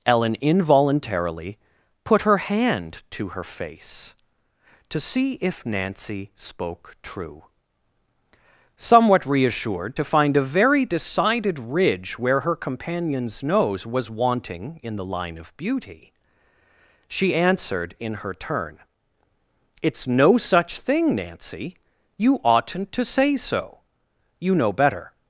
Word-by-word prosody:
Ellen 115 -2 +3
involuntarily 135 - +2 0.5
put 215 -2 +4
her 210 -1 +5
hand 205 - -2
to - - -7
her - - -9
face, - - -11 0.8
to 155 - -3
see 260 - -1
if 185 - -5
Nancy 100 -1 -6
spoke 85 -1 -10
true. - - -12 1.3
Somewhat 225 - +6
reassured 120 -6 -1
to 150 - -2
find 145 -1 +3
a 145 - +6
very 250 - +4
decided 205 - 0
ridge 115 - -1
where 130 +3 +2
her 170 0 -1
companion's 140 -5 -5
nose 140 - 0
was 120 0 -4
wanting 125 - -4
in 110 -2 -7
the 95 - -7
line 90 -3 -7
of 85 +1 -19
beauty, 240 - -7 1.0
she 190 -2 0
answered 170 - 0
in 110 -2 -6
her 100 -1 -8
turn - - -6 1.0
"It's - - -2
no 135 - +6
such 175 -6 +2
thing, 305 +3 +1
Nancy! - - -9 0.4
you 255 +6 +3
oughtn't 175 +12 +2
to 250 -1 -1
say 270 +4 +2
so; - - -4 0.6
you 190 +1 +1
know 105 - +2
better." - - +1
140 Hz, 120 wpm, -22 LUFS, -, 1.3 s, Somewhat